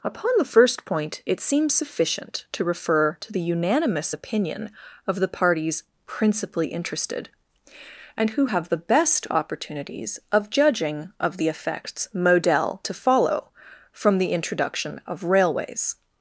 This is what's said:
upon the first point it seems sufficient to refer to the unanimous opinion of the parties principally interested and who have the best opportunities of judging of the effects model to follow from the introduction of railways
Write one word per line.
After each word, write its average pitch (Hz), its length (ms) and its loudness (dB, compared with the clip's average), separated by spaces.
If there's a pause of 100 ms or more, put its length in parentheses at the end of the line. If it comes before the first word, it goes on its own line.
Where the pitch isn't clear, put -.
upon 359 340 -4
the 339 80 4
first - 400 4
point 156 400 -4
it - 140 -2
seems 294 340 0
sufficient - 800 -4
to - 100 -4
refer 165 560 0
to - 120 -16
the 190 100 -2
unanimous 170 760 0
opinion - 580 -4 (360)
of 190 120 -2
the 185 80 2
parties 160 560 0 (240)
principally 208 640 0
interested - 600 -8 (880)
and 220 140 0
who 277 160 2
have 185 240 -2
the 170 80 2
best 277 540 2
opportunities - 880 -6 (120)
of 208 200 2
judging 170 680 2
of 170 180 -2
the 160 120 0
effects - 640 -8
model 175 720 2
to - 100 -8
follow - 580 2 (400)
from 196 280 2
the 185 140 0
introduction 147 760 -4
of 170 180 -8
railways 180 720 0 (240)